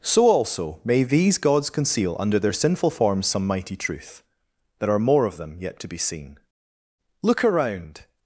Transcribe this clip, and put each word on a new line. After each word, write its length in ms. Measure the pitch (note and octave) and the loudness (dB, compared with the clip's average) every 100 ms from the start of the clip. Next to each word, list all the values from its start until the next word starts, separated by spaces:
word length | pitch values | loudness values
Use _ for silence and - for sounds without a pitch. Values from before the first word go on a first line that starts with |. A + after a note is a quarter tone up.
So 260 | - A3 A#3+ | 2 4 4
also 540 | F3 A2 - D#2+ D#2+ | 4 0 -4 -8 -6
may 200 | A#2 B2+ | 0 2
these 340 | B2+ D3 F#3+ F#3 | 4 2 2 2
Gods 320 | D3 D3 C#3 | 2 2 0
conceal 480 | - C#3 - F#2 - | -4 -2 0 -2 -2
under 200 | G2+ G#2 | 0 2
their 140 | G#2 | 0
sinful 360 | F#2 D#3 F#3 E3 | 0 0 2 -2
forms 380 | - A2 G2 F#2+ | 2 2 2 -2
some 180 | G#2 | -2
mighty 300 | F#2+ F#2+ F#2 | -2 -4 -6
truth. 480 | F#2+ - D2 - - _ _ _ _ _ _ | -8 -8 -8 -12 -20 _ _ _ _ _ _
There 100 | G#2 | 0
are 100 | G#2 | 2
more 260 | A#2 C#3+ | 4 4
of 120 | A2 E2 | 2 -4
them 200 | D#2 E2+ | -12 -8
yet 200 | F2+ - | -10 -10
to 80 | F2 | -12
be 100 | E2+ | -6
seen. 420 | - D#2+ C#2 C#2+ _ _ _ _ _ _ _ _ | -6 -8 -14 -20 _ _ _ _ _ _ _ _
Look 220 | G#3+ A#3+ | -2 2
around!" 640 | A#3 E3+ B2+ F#2+ D#2+ D2+ - _ | 2 2 0 -4 -10 -20 -20 _